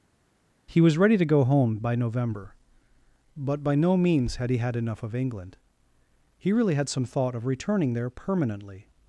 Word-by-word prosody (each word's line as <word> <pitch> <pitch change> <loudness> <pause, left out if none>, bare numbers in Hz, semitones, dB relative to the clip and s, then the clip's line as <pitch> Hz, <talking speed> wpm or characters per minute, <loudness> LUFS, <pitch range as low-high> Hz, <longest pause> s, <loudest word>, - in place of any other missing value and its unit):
He 170 - +5
was 165 0 +5
ready 215 +2 +6
to 175 - +2
go 150 -3 +4
home 125 -6 +2
by 120 +1 -2
November, 115 -4 -4 0.8
but 145 0 -4
by 145 -1 +1
no 175 +6 +3
means 160 -10 +2
had 125 0 -4
he 125 - +1
had 120 +1 -3
enough 115 -1 -5
of 115 0 -8
England. 110 -8 -6 0.8
He 185 - -1
really 215 -8 +2
had 145 -1 -1
some 130 -1 -2
thought 125 0 -2
of 120 +2 -7
returning 140 - -1
there 120 +1 -4
permanently. 105 - -5
130 Hz, 180 wpm, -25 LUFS, 120-155 Hz, 0.8 s, ready